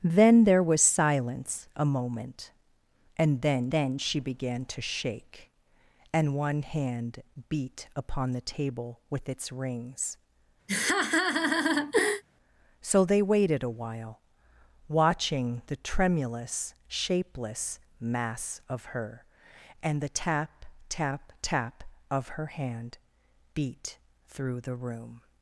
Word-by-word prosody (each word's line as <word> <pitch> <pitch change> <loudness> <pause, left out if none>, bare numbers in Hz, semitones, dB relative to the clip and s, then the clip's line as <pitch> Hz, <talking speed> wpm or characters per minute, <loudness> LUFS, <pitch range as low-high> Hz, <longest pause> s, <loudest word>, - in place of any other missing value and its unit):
Then 220 +6 +10
there 185 -2 +7
was 160 -3 +4
silence 135 -4 +4
a 150 - 0
moment, 125 -3 -3 0.7
and 150 -5 +3
then 130 -4 +1
then 135 -3 +1
she 150 +2 0
began 130 -1 -5
to - - -8
shake, - - -6 0.6
and 155 -3 +2
one 145 0 -1
hand 125 -4 -5 0.3
beat 140 -4 -6
upon 130 -1 -4
the 125 -1 -4
table 120 -5 -6
with 140 -1 -6
its 130 - -6
rings. 125 -1 -5 2.6
So 195 -2 +5
they 200 +2 +5
waited 200 -9 +3
a 125 - -2
while, 115 -1 -9 0.7
watching 150 -6 +2
the 145 - -5
tremulous, 135 -11 -1 0.2
shapeless 130 - -2 0.2
mass 115 0 -3
of 125 -4 -7
her, 115 -1 -8 0.6
and 150 -2 -1
the 145 - -3
tap, 150 -1 -2 0.2
tap, 140 -3 -4
tap - - -2 0.3
of 135 -3 -2
her 155 0 -7
hand 120 -6 -8 0.6
beat 140 - -5 0.3
through 125 - -6
the 125 +1 -7
room. 115 -1 -10
135 Hz, 110 wpm, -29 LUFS, 120-155 Hz, 2.6 s, Then